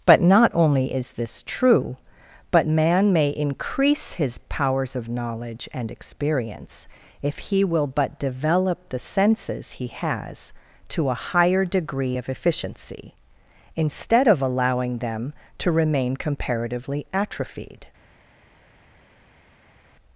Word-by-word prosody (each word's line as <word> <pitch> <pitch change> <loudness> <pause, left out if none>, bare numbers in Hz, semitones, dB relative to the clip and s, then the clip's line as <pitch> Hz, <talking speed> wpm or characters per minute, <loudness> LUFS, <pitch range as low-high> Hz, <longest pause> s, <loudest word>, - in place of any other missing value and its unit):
But 170 -3 +9
not 200 +7 +7
only 145 -6 +3
is 130 -1 -2
this 115 -1 -5
true, 245 - +3 0.5
but - - +4
Man 170 +6 +4
may 155 -4 +4
increase 150 - 0
his 135 -8 -2
powers 135 -1 -1
of 120 -3 -5
knowledge 120 -1 -6
and 120 -3 -5
experience 135 -8 -4 0.3
if 145 +1 -3
he 195 -1 +1
will 165 -5 +1
but 140 -1 -2
develop 170 +7 0
the 125 - -4
senses 210 - 0
he - - -6
has - - -5 0.4
to 155 -7 0
a 125 - 0
higher 175 +7 +3
degree 145 -9 -2
of 125 0 -6
efficiency, 155 +6 -3 0.6
instead 165 - +2
of 205 - +6
allowing 125 -1 0
them 115 +3 -5 0.2
to 175 - +1
remain 150 -6 +1
comparatively 130 -1 -4
atrophied. 200 +2 -5
145 Hz, 115 wpm, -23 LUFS, 125-175 Hz, 0.6 s, But